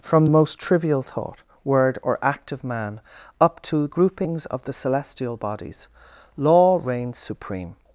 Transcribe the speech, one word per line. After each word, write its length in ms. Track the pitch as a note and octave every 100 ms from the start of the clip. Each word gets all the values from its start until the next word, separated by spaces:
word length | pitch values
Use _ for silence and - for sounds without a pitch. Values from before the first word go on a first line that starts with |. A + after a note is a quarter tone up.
From 240 | - E3 D#3
most 300 | D#3 D3+ -
trivial 440 | - F3 D#3+ C#3
thought, 400 | B2+ - - - _ _
word, 360 | C#3 C3+ C3 -
or 180 | B2+ -
act 300 | C3+ C#3+ -
of 120 | C#3
man, 360 | B2+ A#2 G#2+ G#2+ _ - - _
up 200 | D#3+ -
to 260 | - D3+ D3
groupings 580 | - F#3 - F#3 E3 -
of 180 | C3
the 80 | -
celestial 640 | - C3 C3+ D3 - B2 A#2
bodies, 520 | G#2 G#2 - - - _ - - _ -
law 440 | C#3+ F3 F3+ F#3
reigns 360 | B2+ B2 B2 A#2+
supreme. 580 | - A2 - F#2+ F2 F#2+ _